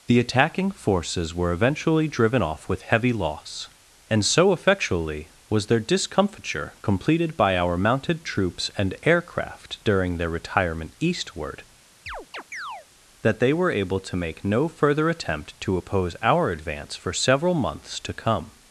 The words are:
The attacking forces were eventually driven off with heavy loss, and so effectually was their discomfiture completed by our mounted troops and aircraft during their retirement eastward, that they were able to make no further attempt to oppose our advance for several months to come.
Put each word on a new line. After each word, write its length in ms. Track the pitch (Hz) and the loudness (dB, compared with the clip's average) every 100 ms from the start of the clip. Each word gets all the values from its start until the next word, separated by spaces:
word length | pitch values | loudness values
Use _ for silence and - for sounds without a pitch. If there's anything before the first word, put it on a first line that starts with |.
| - | 6
The 120 | 120 | 4
attacking 520 | 120 123 156 - 190 | 4 2 2 2 -2
forces 640 | - - 92 82 - 80 | -2 0 0 0 -4 -4
were 180 | 85 87 | -2 0
eventually 560 | 87 117 151 - 160 156 | 2 2 2 0 0 0
driven 340 | - 110 123 | 2 2 4
off 260 | 80 78 - | 0 -4 -4
with 140 | 95 | -6
heavy 320 | - 117 123 | 0 2 2
loss, 560 | 113 80 76 - - - _ _ _ - | 0 -4 -4 -12 -12 -14 _ _ _ -2
and 160 | 110 | 0
so 260 | 98 - 190 | 4 4 6
effectually 800 | 170 - 196 - 90 80 76 76 - - | 4 2 2 0 -2 -2 -6 -12 -20 -2
was 180 | 107 101 | -2 2
their 120 | 117 | 2
discomfiture 960 | 107 190 - - 196 - - - 73 - | 2 -2 2 2 0 -2 -8 -8 -8 -6
completed 560 | - 98 - 165 170 151 | 0 0 2 0 -2 2
by 200 | 101 92 | 2 4
our 200 | 87 87 | 2 2
mounted 460 | 104 135 - 165 | 2 2 -2 -4
troops 480 | - - 90 - - - | -2 -2 -2 -2 -6 -2
and 180 | 95 - | -4 0
aircraft 760 | 151 175 - - - - - - | 2 2 0 -8 -8 -12 -14 -4
during 340 | - 98 90 85 | 0 2 2 -2
their 120 | 85 | -2
retirement 680 | 82 - - 90 80 78 - | -4 0 0 0 -2 -8 -4
eastward, 640 | 165 175 - 82 71 - - - _ _ - 587 - - - - - 855 - - _ - | -4 -2 -8 -8 -10 -10 -18 -20 _ _ -14 -14 -14 -18 -16 -14 -12 -14 -18 -20 _ -2
that 180 | 113 107 | -2 2
they 140 | 127 | 2
were 180 | 160 180 | 2 0
able 280 | 104 92 95 | 0 0 -2
to 160 | - 92 | -2 -4
make 280 | 82 - | -4 -4
no 240 | 98 110 160 | 0 0 0
further 420 | - 147 147 160 | 0 2 2 0
attempt 500 | 165 - 78 76 - | -2 -4 -6 -8 -8
to 160 | - 90 | -2 -2
oppose 400 | - 98 90 - | 0 -2 -2 -2
our 280 | 113 160 139 | 0 2 0
advance 460 | 82 80 73 80 - | -4 -6 -8 -10 -10
for 180 | 90 | -6
several 400 | - - 139 175 | -2 2 2 2
months 460 | 180 90 71 - - | 0 -2 -4 -12 -10
to 140 | - | -10
come. 380 | - - 101 - - _ | -4 0 0 -4 -18 _